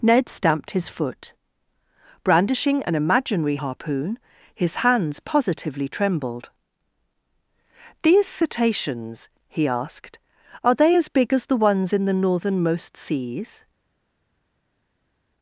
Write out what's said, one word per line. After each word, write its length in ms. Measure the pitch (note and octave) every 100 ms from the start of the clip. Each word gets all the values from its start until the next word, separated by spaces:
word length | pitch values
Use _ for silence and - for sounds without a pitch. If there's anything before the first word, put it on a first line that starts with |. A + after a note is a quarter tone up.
Ned 260 | A3+ A#3+ C4
stamped 440 | - E3+ D#3 -
his 180 | F#3 F3
foot. 440 | - C#3 - - _ _ _ _ _ _ _ _ _
Brandishing 580 | - E3+ G3+ C4 C#4+ C#4+
an 100 | -
imaginary 640 | D#3+ D#3 A3 - F#3+ D3
harpoon, 680 | C#3+ C#3 C3 - C3+ D#3+ A#3 _ _ _
his 240 | - E3+ -
hands 420 | B3 B3 D#3+ D3
positively 680 | - D4+ A3 D#3+ D#3 C#3 C#3
trembled. 640 | - G3+ E3+ C3 A#2+ - _ _ _ _ _ _ _ _ _ _ _ _ _ - _
"These 240 | D#4 F#4+ G4+
cetaceans," 1040 | - E4 - A#3 - - A#2+ A2+ A2+ - _ _
he 180 | - D3
asked, 520 | B2 D3 - - - _ _ _ -
"are 120 | B3
they 220 | B3 D#4
as 120 | F4 -
big 240 | C#4 B3
as 120 | C4
the 120 | - B3+
ones 360 | G#3+ G3 F#3
in 120 | G3+
the 140 | G3 F#3+
northernmost 760 | F#3 F3+ G3 F#3+ E3 E3+ - -
seas?" 680 | - C#3+ B2 B2 A3 - _ _ _ _ _ _ _ _ _ _ _ _ _ _ _ _ _ _